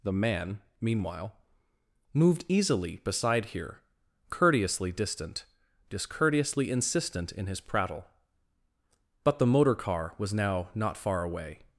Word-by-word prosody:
The 100 - -2
man, 100 -1 -1 0.2
meanwhile, 115 -4 -3 0.8
moved 165 +3 +5
easily 180 - +2
beside 115 +3 +1
here, 90 -8 -10 0.5
courteously 100 - +3
distant, 100 +2 -5 0.5
discourteously 145 -4 +1
insistent 125 - 0
in 95 -2 -7
his 95 -1 -5
prattle. 95 - -3 1.2
But 145 0 +3
the 130 - +5
motor 135 0 +6
car 85 -4 -4
was 105 -1 -3
now 95 -4 -1
not 110 -1 -2
far 95 -4 -2
away. 85 -3 -7
105 Hz, 115 wpm, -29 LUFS, 90-135 Hz, 1.2 s, motor